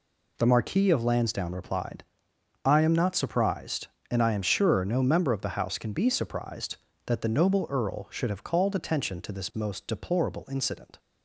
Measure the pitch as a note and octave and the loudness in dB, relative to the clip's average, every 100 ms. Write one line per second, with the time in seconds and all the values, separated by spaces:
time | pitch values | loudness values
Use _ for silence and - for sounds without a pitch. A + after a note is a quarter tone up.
0 | _ _ _ _ A#2+ B2 - G3 G3 C#3+ | _ _ _ _ 4 4 4 0 4 2
1 | A#2 A#2+ A#2 G2 F2 F2+ - F#2+ - - | 2 2 2 -2 -4 -6 -4 -4 -4 -12
2 | - _ _ _ _ _ C#3 D3+ D#3+ E3 | -16 _ _ _ _ _ 2 4 4 2
3 | F3+ - B2+ B2 G#2+ E2+ C2+ - - _ | 2 0 -2 2 2 0 -6 -10 -10 _
4 | _ A#2+ A2+ G#2 F#2+ - G3 G#2+ F#2+ B2 | _ 2 2 2 0 2 4 4 2 2
5 | B2+ E3 D#3+ G#2 G2+ G2+ G2 - A2 G2+ | 2 2 2 0 -2 -2 -4 -4 -4 0
6 | A#3+ - - G2 E2 E2+ - - _ _ | 0 0 -2 -4 -6 -8 -10 -10 _ _
7 | - A#2 A2+ A#2 F#3+ G3 - C#3 G#2+ - | -2 0 2 2 2 2 0 -2 -2 -4
8 | - - A#2 G2+ - E3+ G3 F#3+ - D3+ | -10 -4 -4 -4 -2 0 0 -2 -2 -2
9 | - F2 - F#2+ - A2 G#2+ F#2+ - G#2+ | -2 -6 -6 -8 -6 -4 -4 -4 -6 -8
10 | - F3+ A#2 G2+ F#2+ C3+ - - - - | -2 0 0 -4 -6 -4 -4 -6 -12 -20
11 | _ _ | _ _